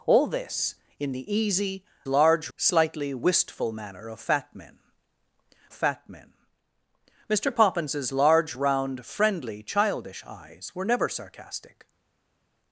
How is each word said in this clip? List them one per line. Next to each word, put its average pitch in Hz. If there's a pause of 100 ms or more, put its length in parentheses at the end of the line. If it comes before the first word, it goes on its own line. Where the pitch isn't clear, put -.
All 233
this - (240)
in 139
the 131
easy, 196 (220)
large, 151
slightly 160
wistful 131
manner 107
of 110
fat -
men 85 (960)
fat -
men. 82 (960)
Mister 214
Poppins's 147
large 151
round 135
friendly 135
childish 143
eyes 101
were 185
never 208
sarcastic. - (880)